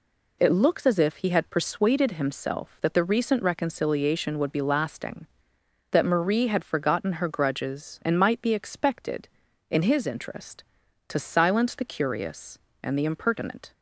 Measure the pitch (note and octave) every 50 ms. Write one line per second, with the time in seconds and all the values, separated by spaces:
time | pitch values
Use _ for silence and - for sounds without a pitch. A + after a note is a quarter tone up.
0 | _ _ _ _ _ _ _ _ - D#3+ F3 F#3 A3+ D#4+ F4 - - C4+ G#3+ F3
1 | D#3 D3+ - - - F#3 F3 F3 E3+ - - E3+ - - - - G#3 A3 C4 C4+
2 | C#4+ B3 F3+ D#3 C#3+ C#3 - - - - - - - - - _ - D#3+ _ F3
3 | E3+ F3 G#3 A#3 B3 - C#4 A#3 G3 F3+ E3+ - E3 E3 - - D#3 D3+ D3+ C#3+
4 | C#3+ D3 D#3+ D#3+ - D3+ D3+ D3 C#3+ C#3 - D3 C#3 C#3+ C#3+ D3 D#3 D#3+ - -
5 | - - - - D#3+ _ _ _ _ _ _ _ _ _ _ _ _ _ - E3+
6 | - F3+ F3 F3 E3+ F#3 G#3 A3+ B3+ A#3 G#3+ F#3 - - - D3+ D3+ D3+ D#3+ F3
7 | - G3 F3 D#3 F3+ D#3 - - C#3+ C3+ C3 - - C3+ C3+ C#3+ - - - -
8 | _ E3 E3+ F3+ F#3+ G#3+ A#3 - - A3+ A3 G3+ - - - - - C#4 - -
9 | - - - - - _ _ _ _ _ _ _ _ _ - D#3 E3 G#3 D4 D4+
10 | G3+ D3 A#2 A#2 - - - - - - - - _ _ _ _ _ _ _ _
11 | _ _ - D3+ - - - E3+ E3 F3+ G3+ A3+ A#3+ A#3+ - - B3 - - -
12 | D3 C3 A2+ - G2 D#2+ D#2 - - - - _ _ _ _ _ - B2 C#3 C#3+
13 | D3 D#3 D#3+ - - A3+ A3 - - - - - - - _ _